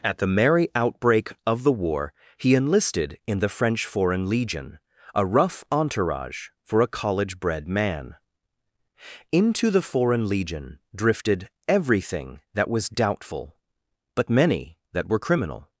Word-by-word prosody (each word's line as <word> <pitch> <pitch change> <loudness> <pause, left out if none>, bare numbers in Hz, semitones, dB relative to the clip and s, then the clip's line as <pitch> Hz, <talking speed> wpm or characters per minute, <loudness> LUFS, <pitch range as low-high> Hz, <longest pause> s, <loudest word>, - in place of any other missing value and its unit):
At - - 0
the 100 - -1
merry 135 - +4
outbreak 120 -1 +2
of 115 +2 0
the 145 - +6
war 85 - -3 0.2
he 130 +1 +5
enlisted 150 +11 +2
in 105 -3 -1
the 105 +1 +1
French 115 +2 0
Foreign 95 -2 -1
Legion 110 - -3 0.3
a 100 - +2
rough 125 - +2
entourage 90 - -2 0.2
for 110 +1 +2
a 120 - +4
college 100 -4 -3
bred 80 -4 -3
man. 95 -9 -2 1.2
Into 225 +6 +3
the 195 -3 +4
Foreign 120 -7 +1
Legion 85 -9 -5 0.2
drifted 105 -2 0 0.2
everything 100 - 0
that - - 0
was 115 -3 0
doubtful, - - -3 0.6
but - - 0
many 80 +7 +2 0.2
that - - -3
were 110 +2 +1
criminal. 175 +8 -2
110 Hz, 135 wpm, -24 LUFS, 95-125 Hz, 1.2 s, the